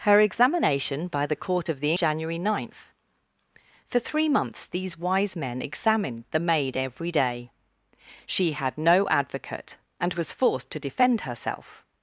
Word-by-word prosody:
Her 205 0 +7
examination 195 - +3
by 145 -3 -1
the 150 - 0
Court 180 +1 -2
of 150 -4 -3
the 150 +2 +2
January 165 -1 0
ninth. 205 +4 -4 0.9
For 245 - +2
three 305 +5 0
months 275 - 0
these 180 -1 -5
wise 190 +3 0
men 130 -6 -4
examined 145 - -1
the 155 - +1
Maid 155 -6 +1
every 130 +7 -3
day. 125 -5 0 0.8
She 170 -5 +3
had 135 -1 -3
no 170 +5 +5
advocate, 145 -3 -2 0.2
and 175 +1 0
was 170 -1 -1
forced 130 - 0
to 150 -2 -5
defend 245 - +2
herself. 120 -1 -6
165 Hz, 150 wpm, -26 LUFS, 140-195 Hz, 0.9 s, Her